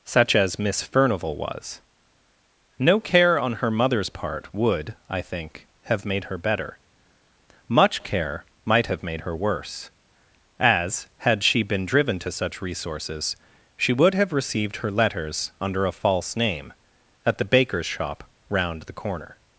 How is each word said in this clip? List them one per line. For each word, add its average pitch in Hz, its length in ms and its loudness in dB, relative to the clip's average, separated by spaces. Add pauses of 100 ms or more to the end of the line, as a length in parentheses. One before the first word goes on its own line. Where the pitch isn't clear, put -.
Such - 300 2
as 98 240 2
Miss 104 220 0
Furnival 95 560 2
was, - 440 -10 (960)
no 170 200 4
care 175 380 4
on 123 160 0
her 113 160 0
mother's 113 400 2
part 76 440 -8
would, 101 420 0 (120)
I 95 140 -2
think, - 460 -10 (160)
have 107 240 -2
made 98 180 -4
her 90 140 -8
better. 95 400 -2 (880)
Much 156 340 4
care 80 420 -4 (220)
might 113 220 4
have 90 160 -4
made 82 180 -6
her 85 140 -6
worse, 87 560 -4 (680)
as, 98 480 0 (120)
had 110 260 0
she - 180 2
been 101 220 -2
driven 127 360 0
to 90 120 -6
such - 300 -6
resources, 82 760 -6 (400)
she - 160 0
would 160 220 4
have 190 180 0
received 107 440 -2
her 107 140 -4
letters 98 720 -2
under 95 240 0
a 90 80 0
false 92 440 0
name 92 360 -4 (540)
at 113 100 2
the 98 80 -2
baker's 101 420 4
shop - 380 -6 (240)
round 87 360 -2
the - 100 -14
corner. 87 460 -8 (180)